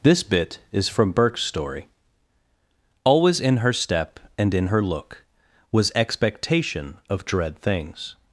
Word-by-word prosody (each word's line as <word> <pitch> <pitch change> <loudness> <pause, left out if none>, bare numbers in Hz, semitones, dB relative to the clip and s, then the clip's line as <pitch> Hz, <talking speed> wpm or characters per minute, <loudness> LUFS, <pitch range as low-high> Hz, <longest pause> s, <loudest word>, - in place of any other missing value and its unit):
This 170 +4 +6
bit 85 -3 -1
is 100 0 0
from 105 -1 +2
Burke's 120 +4 +2
story:... - - -5 1.2
always 170 +7 +6
in 130 -1 +3
her 125 +1 +2
step 80 -9 -2 0.2
and 105 -1 +1
in 95 -1 0
her 110 +3 +2
look 95 -5 -6 0.5
was 110 -2 +4
expectation 115 - -1
of 100 -1 -4
dread 85 -6 -3
things 90 -7 -5
105 Hz, 135 wpm, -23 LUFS, 90-125 Hz, 1.2 s, This